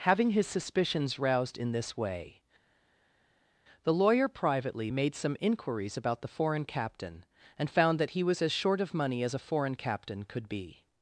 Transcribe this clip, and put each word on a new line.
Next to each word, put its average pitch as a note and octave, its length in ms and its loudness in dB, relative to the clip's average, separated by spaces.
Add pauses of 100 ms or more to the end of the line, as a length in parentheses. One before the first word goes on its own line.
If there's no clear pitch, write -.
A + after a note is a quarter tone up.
Having G3+ 300 4
his G3+ 160 4
suspicions E3+ 720 0
roused C3 400 2
in A#2+ 140 -2
this A#2 220 -4
way, F#2 460 -6 (1400)
the D#3+ 100 2
lawyer A3 360 4
privately C3 640 -2
made C#3 260 0
some C#3+ 240 -2
inquiries A#2 560 -2
about A#2+ 260 -2
the A2+ 60 -10
foreign D#3 380 -2
captain, F#2 580 -6 (340)
and D3 120 -2
found E3 280 4
that D3+ 120 0
he F3+ 120 -2
was F3 200 2
as D#3+ 100 2
short G3 300 0
of F#3+ 120 -4
money C3 300 0
as B2 100 0
a C3 60 -4
foreign C#3 360 -2
captain G#2 480 -6
could A2 260 -8
be. F#2+ 360 -10 (160)